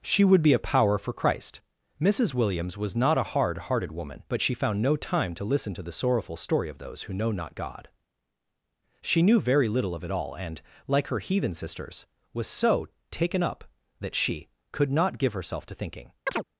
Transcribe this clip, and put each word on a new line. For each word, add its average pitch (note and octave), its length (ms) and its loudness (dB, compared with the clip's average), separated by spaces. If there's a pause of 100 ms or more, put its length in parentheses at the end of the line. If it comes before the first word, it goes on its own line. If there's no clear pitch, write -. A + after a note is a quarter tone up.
She - 200 2
would F#3 180 8
be D3+ 120 6
a A#2 60 4
power G#2+ 380 4
for A#2+ 160 -4
Christ. - 480 -2 (380)
Missus F#3+ 340 4
Williams F#2 420 0
was G2+ 200 -4
not C3+ 240 2
a - 140 -4
hard F#2+ 260 0
hearted F#2 340 -2
woman, D#2+ 380 -8
but A#2+ 100 -2
she - 140 0
found G#2+ 280 0
no C#3 140 4
time A#2+ 380 -2
to F#2 100 -6
listen G#2 300 0
to F2+ 100 -8
the E2+ 100 -6
sorrowful A#2+ 440 -2
story G#2+ 320 -2
of C#2+ 100 -10
those C2+ 240 -10
who G2+ 100 -8
know G#2+ 200 -2
not E2+ 240 -6
God. - 320 -10 (1120)
She - 220 2
knew G#3 180 6
very B2 280 4
little G#2 260 0
of E2 100 -6
it E2+ 60 -6
all, D2+ 260 -4
and E2 240 -6 (260)
like C#3 220 0
her A#2 100 -2
heathen D3+ 340 -2
sisters, - 540 -8 (260)
was A#2 140 -4
so D#3+ 400 0 (240)
"taken F3+ 320 0
up" - 220 -4 (340)
that G2 160 -6
she - 340 -4 (220)
"could C#3+ 220 0
not D3+ 260 0
give B2+ 140 2
herself F2 340 -6
to - 80 -12
thinking." D#2 380 -10 (480)